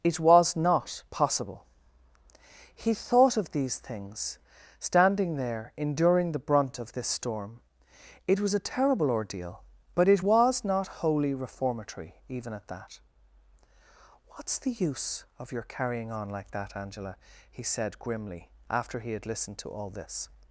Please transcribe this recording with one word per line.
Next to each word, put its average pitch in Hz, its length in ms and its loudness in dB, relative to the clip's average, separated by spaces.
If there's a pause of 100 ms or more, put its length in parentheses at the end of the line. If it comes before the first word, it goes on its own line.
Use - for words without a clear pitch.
It 170 160 0
was 170 360 8
not 165 560 2
possible. 110 540 -2 (1080)
He 220 220 0
thought 247 420 6
of 190 140 -2
these 135 260 -2
things, 101 600 -10 (400)
standing 190 560 4
there 120 420 -4
enduring 165 540 2
the 147 140 -6
brunt 143 340 2
of 113 160 -10
this 120 140 -6
storm. 110 520 -6 (640)
It 190 140 2
was 202 140 0
a 196 120 -2
terrible 247 440 2
ordeal, 101 540 -4 (300)
but 180 140 4
it 190 160 4
was 226 420 4
not 190 360 -2
wholly 147 340 2
reformatory 120 960 -6
even 123 240 -8
at 104 140 -12
that. - 320 -14 (1300)
"What's - 320 -8
the 254 140 -4
use - 520 -4 (140)
of 131 120 -12
your 120 140 -6
carrying 117 460 -4
on 107 180 -6
like 101 220 -8
that, 101 260 -8
Angela?" 98 400 -10 (320)
he - 140 -14
said 107 340 -4
grimly, 107 540 -8 (180)
after 117 300 -4
he 113 140 -6
had 101 120 -8
listened 107 340 -8
to - 120 -12
all 104 180 -10
this. - 400 -12 (220)